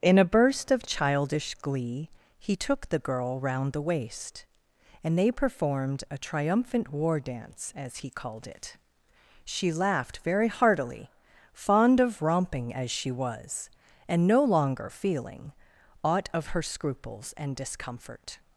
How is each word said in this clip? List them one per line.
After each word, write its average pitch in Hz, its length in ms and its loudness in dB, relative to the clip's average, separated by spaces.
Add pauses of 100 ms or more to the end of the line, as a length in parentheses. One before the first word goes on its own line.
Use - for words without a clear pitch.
In 185 160 8
a 196 80 10
burst 240 460 4
of 254 100 4
childish 143 800 0
glee, 135 480 -4 (300)
he - 160 -2
took - 340 -2
the 165 80 0
girl 127 420 -2
round 135 320 -2
the 147 120 -4
waist, 151 640 -6 (580)
and 165 120 0
they 190 140 4
performed 139 800 -2
'a 143 80 -8
triumphant 175 760 -2
war 156 280 0
dance,' 123 560 -12
as 135 220 -12
he 135 140 -10
called 110 380 -12
it. - 300 -16 (680)
She 170 300 -2
laughed 170 500 -2
very 202 240 2
heartily, 147 600 2 (420)
fond 240 480 6
of 240 220 2
romping 156 520 0
as 127 200 -4
she - 180 -4
was, - 600 -6 (360)
and 170 200 4
no 247 160 6
longer 151 440 2
feeling 147 640 -4 (520)
aught 165 280 0
of 160 220 -4
her 170 80 0
scruples 120 760 -8
and 139 200 -6
discomfort. - 840 -12 (180)